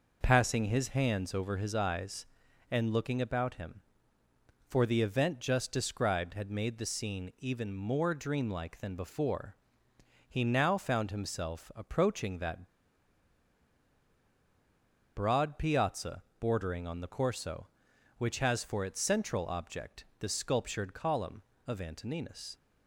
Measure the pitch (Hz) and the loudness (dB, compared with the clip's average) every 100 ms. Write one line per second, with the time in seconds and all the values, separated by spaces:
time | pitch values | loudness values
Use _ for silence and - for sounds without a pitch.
0 | _ _ - 127 113 117 107 123 127 131 | _ _ 6 6 6 2 2 2 2 2
1 | 131 101 92 98 95 98 104 107 98 85 | 2 2 0 -2 -2 -2 0 0 0 0
2 | 95 - - _ _ _ _ 123 113 113 | -4 -10 -14 _ _ _ _ 0 2 2
3 | 110 123 123 123 123 - 85 95 _ _ | 0 -2 0 0 -2 -4 -10 -10 _ _
4 | _ _ _ _ _ _ _ 131 117 117 | _ _ _ _ _ _ _ 2 4 4
5 | 107 110 156 131 - 127 - 135 - - | 4 4 2 0 0 0 2 -2 -2 0
6 | 110 90 87 104 101 104 113 117 107 - | 2 2 0 -4 -4 0 -2 -2 -4 -4
7 | 110 98 92 - 131 123 107 98 101 139 | -4 -4 -6 -6 -4 -2 -2 -2 0 2
8 | 170 151 139 147 117 90 82 - 104 90 | 0 0 -2 0 0 -2 -4 -6 -6 -6
9 | 92 - 143 90 98 - _ _ _ _ | -6 0 0 0 -6 -16 _ _ _ _
10 | _ _ _ 127 120 123 151 196 - 120 | _ _ _ 0 2 4 4 2 0 0
11 | 104 104 95 - 82 85 - - 104 - | 0 -4 -6 -4 -4 -6 -12 -16 -4 2
12 | 190 - 104 87 85 90 87 _ _ _ | 2 2 -6 -2 -4 -6 -14 _ _ _
13 | _ _ _ _ _ _ _ _ _ _ | _ _ _ _ _ _ _ _ _ _
14 | _ _ _ _ _ _ _ _ _ _ | _ _ _ _ _ _ _ _ _ _
15 | _ - 104 131 151 143 156 143 101 - | _ -2 2 4 2 0 2 4 4 0
16 | 87 87 _ _ 117 113 95 87 85 87 | -8 -10 _ _ 2 2 2 -2 -4 -6
17 | 87 - 131 - - 82 92 _ _ _ | -6 -2 -2 -2 -6 -8 -10 _ _ _
18 | _ _ 120 - 131 120 - 107 95 - | _ _ -2 0 0 0 -2 -2 -2 -2
19 | - 208 208 107 85 87 82 - 55 - | 0 0 2 -2 0 -4 -4 -10 -10 -16
20 | - _ 104 - - 127 - - 95 - | -20 _ -4 -4 0 0 0 -6 -6 -4
21 | 160 143 87 107 _ _ - 107 85 78 | 0 0 -2 -8 _ _ -8 -6 -6 -8
22 | 110 160 120 - - - _ _ | -6 -6 -8 -12 -14 -16 _ _